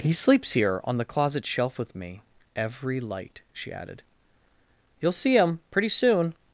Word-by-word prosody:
"He 155 +2 +1
sleeps 260 +10 +5
here 100 -6 +1
on 125 -1 -3
the 120 - -3
closet 145 +2 -2
shelf 125 +1 -2
with 120 -6 -8
me 90 +2 -13 0.3
every 130 +4 -5
light," 95 -7 -11
she - - -10
added. - - -13 1.0
"You'll 170 +3 +1
see 250 +9 +2
him, 170 -7 +4
pretty 200 +3 +1
soon!" 180 -9 +2
130 Hz, 165 wpm, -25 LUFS, 115-170 Hz, 1.0 s, sleeps